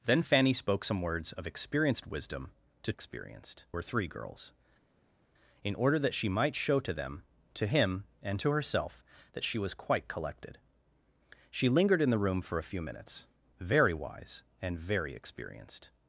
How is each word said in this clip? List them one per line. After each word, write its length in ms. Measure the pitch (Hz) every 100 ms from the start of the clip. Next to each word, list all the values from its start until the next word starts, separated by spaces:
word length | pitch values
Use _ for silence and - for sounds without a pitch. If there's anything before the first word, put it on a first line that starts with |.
Then 180 | - 135
Fanny 300 | 131 135 131
spoke 300 | 127 - 98
some 180 | - 101
words 300 | 85 82 82
of 120 | -
experienced 600 | 85 - - 147 156 123 -
wisdom 440 | 76 - 67 67 _ _ _
to 100 | -
experienced 760 | - - 57 50 55 - - -
or 100 | 85
three 240 | - 120 87
girls, 440 | - 53 - - _ _ _ _ _ _ _ _ _ _ _
in 140 | 104 101
order 220 | 127 156
that 140 | 135
she 140 | - 107
might 280 | 95 147 -
show 240 | - 139
to 120 | -
them, 300 | 78 67 73 - _ _
to 140 | - 104
him, 360 | 147 101 95 - _
and 180 | 104 101
to 100 | 147
herself 540 | 147 143 98 76 - _ - -
that 100 | -
she 140 | - 113
was 160 | 98
quite 340 | - - 117 -
collected. 500 | - 73 - - - _ _ _ _ _ _ _ - _
She 160 | - 127
lingered 340 | 139 196 180
in 80 | 139
the 80 | 113
room 240 | 101 95
for 160 | - 82
a 100 | -
few 140 | 95
minutes, 440 | 78 53 - - - _ _ _
very 340 | 90 143 117
wise 500 | 78 71 - - - _ _
and 160 | 92 85
very 380 | 85 101 78 57
experienced. 760 | - - 50 53 - - - _